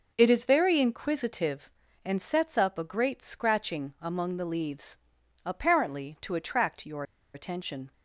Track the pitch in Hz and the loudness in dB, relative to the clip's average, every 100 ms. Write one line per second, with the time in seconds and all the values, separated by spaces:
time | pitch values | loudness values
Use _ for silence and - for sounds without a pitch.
0 | _ - 233 240 - 277 370 320 247 226 | _ 4 6 6 6 4 6 4 2 0
1 | - 302 226 - 160 139 - _ _ _ | -4 -2 -4 -2 -2 -2 -12 _ _ _
2 | 185 190 - 302 320 - 190 180 165 202 | -4 -4 0 0 2 2 0 0 -6 -2
3 | 262 - - - 226 214 - 160 143 - | -2 -2 -14 -2 0 0 -2 -6 -6 -8
4 | 165 180 175 180 170 165 156 143 - - | -6 -2 -2 -4 -4 -4 -4 -6 -14 -18
5 | _ _ _ _ 175 - 330 339 180 139 | _ _ _ _ -10 -2 2 2 2 -4
6 | 139 156 - 170 - - 180 - 151 147 | -10 -12 -4 -4 -2 0 0 -2 -12 -10
7 | 143 _ _ 139 - 180 - 139 135 _ | -10 _ _ -14 -8 -8 -6 -10 -12 _